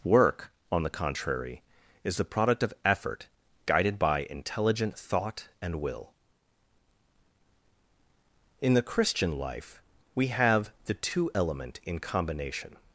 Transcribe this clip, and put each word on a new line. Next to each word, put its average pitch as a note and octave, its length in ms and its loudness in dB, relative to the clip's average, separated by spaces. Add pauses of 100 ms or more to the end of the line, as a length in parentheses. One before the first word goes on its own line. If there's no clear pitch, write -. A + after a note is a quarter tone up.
Work, G2+ 480 4 (200)
on E2+ 120 2
the D#2 60 -2
contrary, C2 720 -4 (420)
is F#2 140 -2
the G2 80 0
product A#2 380 2
of A2 100 -4 (100)
effort - 440 0 (380)
guided G2+ 340 2
by D2+ 300 2
intelligent A2 680 -2
thought - 520 -4 (120)
and E2 200 -4
will. C2 300 -6 (2500)
In C3 120 4
the B2 100 6
Christian F#2 540 0
life C2 440 -8 (340)
we C3 120 2
have A2+ 440 2 (140)
the G#2+ 100 -2
two - 400 -2
element D2 500 -2
in E2+ 140 -4
combination. D2+ 760 -4 (180)